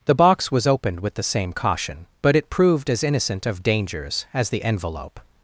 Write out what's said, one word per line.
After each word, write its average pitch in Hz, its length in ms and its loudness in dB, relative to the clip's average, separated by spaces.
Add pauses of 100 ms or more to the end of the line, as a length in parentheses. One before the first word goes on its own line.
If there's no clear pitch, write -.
The 143 100 4
box 175 360 4
was 127 140 0
opened 110 360 0
with 101 120 -4
the 98 100 -6
same 92 300 -2
caution, 90 540 -4 (160)
but 143 120 4
it - 140 0
proved 170 400 2
as 123 140 0
innocent 131 420 -2
of 92 180 -4
dangers 95 720 -2
as 127 160 -2
the 113 160 -4
envelope. 87 560 -4 (240)